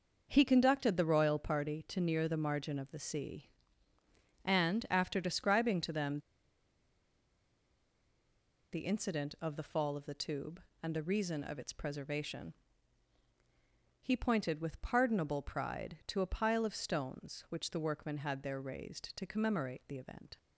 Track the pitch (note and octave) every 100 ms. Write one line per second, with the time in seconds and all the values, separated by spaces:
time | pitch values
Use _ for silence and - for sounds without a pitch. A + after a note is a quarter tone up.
0 | _ _ _ C4+ C4+ B3+ B3+ C4+ A#3 F3
1 | D#3+ D#3 D3+ D3+ - D3 D3 D3+ - -
2 | E3+ D#3+ D#3+ D#3+ D3+ D3 D3+ C#3+ C3+ D3
3 | - D3+ C3+ - - _ _ _ _ _
4 | _ _ _ _ - F#3+ E3+ G#3+ - F#3
5 | F#3 G3 E3+ - G3+ G#3 A#3 F#3 - D#3
6 | C#3+ D3 _ _ _ _ _ _ _ _
7 | _ _ _ _ _ _ _ _ _ _
8 | _ _ _ _ _ _ _ E3 - G3+
9 | - D#3+ C#3+ - E3 D3+ D3 D#3+ D3 C#3+
10 | C#3+ C#3+ - C#3+ D3 E3+ - _ E3 D#3+
11 | D#3 G#3 F3+ D3+ - D3 - - D3+ C#3+
12 | C#3+ D3 D3 C#3 E3 - _ _ _ _
13 | _ _ _ _ _ _ _ _ _ _
14 | - B3+ - A3+ F3 D#3 D#3+ - - A#3+
15 | B3+ A3 D3 C#3+ - C#3+ B2 - - E3
16 | - G3 F#3 - A3 A3+ A3 - - D#3+
17 | C3 - - - - E3 - E3 D#3 D3
18 | D#3 D3 D3 C3+ C#3 C3+ C3+ C#2+ - -
19 | - - F3+ G#3+ A3 G3 C3 B2+ - C#3
20 | B2+ - - - _